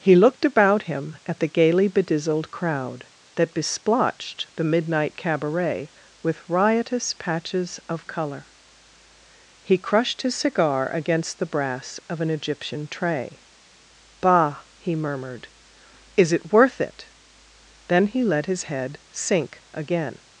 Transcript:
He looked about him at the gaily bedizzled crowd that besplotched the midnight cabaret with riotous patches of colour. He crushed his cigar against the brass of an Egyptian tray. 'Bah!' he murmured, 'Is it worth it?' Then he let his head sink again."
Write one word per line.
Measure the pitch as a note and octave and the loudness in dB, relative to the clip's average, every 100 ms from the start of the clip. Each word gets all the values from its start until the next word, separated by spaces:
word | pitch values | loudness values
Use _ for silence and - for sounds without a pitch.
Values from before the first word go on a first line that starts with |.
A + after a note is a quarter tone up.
He | G3 | 8
looked | F3+ A3+ - | 8 8 4
about | D4 A#3 G3+ G#3 - | 2 4 4 2 -2
him | C#3+ D3+ D#3+ - | -6 -8 -10 -10
at | E3+ | -4
the | D#3+ | -2
gaily | - E3 F3 G3+ | 4 4 4 2
bedizzled | G3 F3+ D#3 D#3 D#3 D#3+ | 0 0 0 0 -2 -4
crowd | - F3 C#3+ B2+ B2 - _ _ | -6 -4 -2 -6 -10 -18 _ _
that | - E3 | -2 -2
besplotched | E3+ D3 - - A#3+ D#3 - - - - | -2 -4 -4 0 2 0 -2 -16 -12 -12
the | - | -4
midnight | E3 E3 D#3+ D#3 D3+ | 0 0 0 -2 -2
cabaret | - E3+ D3+ D3+ E3 E3+ G2 D3 - - - | -4 -4 -2 -2 -2 -2 -4 -8 -16 -20 -6
with | E3 D#3 - | -4 -4 -2
riotous | F3 G#3 A3+ A#3 B3 - | 2 2 2 -2 -4 -6
patches | - - E3 - F#3 F3+ - - | -8 -4 -4 -4 -4 -4 -10 -10
of | E3 - | -10 -8
colour. | - D3+ C#3 - _ _ _ _ _ _ _ - - _ _ | -8 -8 -8 -16 _ _ _ _ _ _ _ -20 -20 _ _
He | - F#3 | 0 0
crushed | - G#3 B3 - | 4 0 0 -4
his | B3+ | -6
cigar | - C#4+ A#3 D#3+ C3+ C3 | -2 -2 0 0 0 -2
against | E3 D#3 E3 E3 - | -4 -2 -2 -2 -8
the | |
brass | E3+ D3+ C#3 B2+ - - - | -4 -2 -4 -6 -10 -18 -10
of | E3 | -6
an | D#3+ | -4
Egyptian | D#3 - C#3+ - D3+ D3+ | -4 -6 -8 -8 -10 -10
tray. | - F3 D3+ A#2 - - _ _ _ _ _ _ - | -6 -4 -4 -6 -14 -20 _ _ _ _ _ _ -2
'Bah!' | F#3 F3+ D3+ C#3 - _ | 4 6 4 -2 -18 _
he | - | -4
murmured, | D#3+ D3+ C#3 C3 A#2+ - _ _ - - - - - | -2 -2 -6 -8 -12 -16 _ _ -20 -20 -20 -2 2
'Is | E3 | 4
it | E3+ - | 2 4
worth | G#3+ B3+ - | 6 6 2
it?' | - - - _ _ _ _ _ - _ - | -8 -8 -20 _ _ _ _ _ -20 _ 0
Then | F3+ G3+ | 2 2
he | B3+ | 0
let | A#3 D3+ D3 | 0 0 -2
his | F#3 | -6
head | - C#3 B2+ D3 _ | -4 -6 -6 -10 _
sink | - - F#3+ B2+ - _ | -10 0 0 0 -12 _
again." | - D3 F3 C#3+ - _ _ | -12 -4 -4 -4 -8 _ _